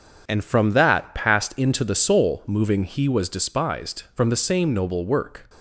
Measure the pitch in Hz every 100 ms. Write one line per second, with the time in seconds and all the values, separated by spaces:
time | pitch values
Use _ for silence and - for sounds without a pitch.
0 | - - - 104 - 117 107 107 156 92
1 | - - 113 107 - - 131 127 107 98
2 | - 202 98 69 - 104 107 101 92 -
3 | 139 120 90 95 - 135 156 71 - -
4 | - - 117 117 - 185 170 107 92 90
5 | 90 135 - - - -